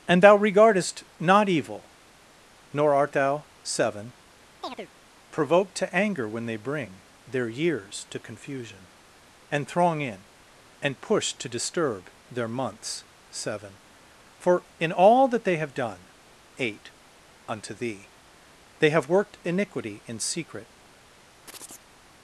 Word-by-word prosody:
And 175 +2 +5
thou 205 +1 +13
regardest 210 -3 +5 0.2
"not 195 +5 +6
evil, 130 - -3 0.8
nor 145 +1 +3
art 140 +1 +3
thou 140 +1 0
(seven) 105 +4 -3 1.1
provoked 170 +6 +1
to 185 -1 -4
anger 195 - 0
when 115 +2 -8
they 115 -1 -5
bring 110 -5 -8 0.2
"their 125 -3 -4
years 115 - -4
to - - -10
confusion 110 -6 -14 0.6
and 145 -2 -3
throng 175 -3 +1
in 110 -9 -8 0.5
and - - -3
push - - 0
to - - -9
disturb - - -3 0.2
"their 120 -2 -5
months; 120 -2 -7 0.3
seven 100 - -9 0.6
for 180 0 +2
in 165 0 -1
all 220 +9 +7
that 235 -3 -2
they 185 -2 +2
have 155 -4 -6
done 100 -7 -7 0.5
(eight) - - -6 0.6
unto - - -9
thee 110 -5 -9 0.7
"they 155 - +5
have 160 0 +1
worked 200 +4 +1
iniquity 140 - -4
in 115 -2 -12
secret. 165 - -5
145 Hz, 120 wpm, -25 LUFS, 115-180 Hz, 1.1 s, thou